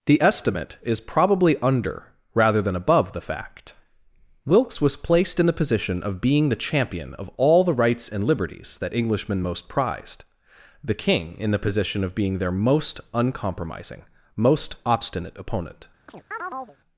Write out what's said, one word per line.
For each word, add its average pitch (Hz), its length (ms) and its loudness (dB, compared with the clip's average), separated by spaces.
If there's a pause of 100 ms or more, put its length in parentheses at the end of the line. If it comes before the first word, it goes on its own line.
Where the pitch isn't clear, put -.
The 147 140 6
estimate 101 600 0
is 117 180 -2
probably 180 580 2
under - 560 -2 (200)
rather 110 280 4
than 95 140 0
above 95 360 2
the 85 100 -8
fact. - 540 -12 (720)
Wilkes 233 360 4
was 143 160 2
placed 170 420 0
in 170 60 4
the 170 80 2
position 101 480 0
of 95 200 -6
being 143 280 4
the 117 60 0
champion 87 600 -4
of 92 200 -12
all 165 300 6
the 175 80 2
rights 120 340 2
and 101 160 -4
liberties 107 540 -2
that 92 160 -6
Englishmen 110 480 -2
most 90 280 -4
prized; - 560 -6 (600)
the 113 100 -4
King 92 460 -2
in 107 120 -2
the 104 80 2
position 101 460 0
of 90 100 -6
being 95 220 0
their 90 140 -2
most 120 500 0 (140)
uncompromising, 95 880 -4 (300)
most 131 500 2
obstinate - 540 -2
opponent. - 480 -8 (1120)